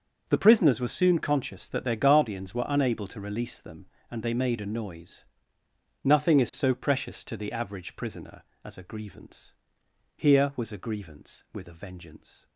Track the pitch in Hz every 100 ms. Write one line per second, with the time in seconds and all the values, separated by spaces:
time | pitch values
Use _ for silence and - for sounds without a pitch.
0 | _ _ _ 143 202 233 160 123 120 -
1 | 185 170 - 147 - - - 127 127 113
2 | 139 151 123 95 98 117 - 143 131 113
3 | 98 113 101 107 120 - - 82 - _
4 | _ 117 117 117 127 113 101 113 104 85
5 | 85 - _ _ _ _ _ _ _ _
6 | 135 147 170 147 120 - 131 123 - 135
7 | - - - 107 107 117 110 101 92 -
8 | 117 92 85 85 _ _ 110 - 90 110
9 | 104 87 - - - _ _ _ _ _
10 | _ _ 147 139 139 139 117 104 117 107
11 | 85 73 - - _ 107 87 82 95 90
12 | 82 78 - - _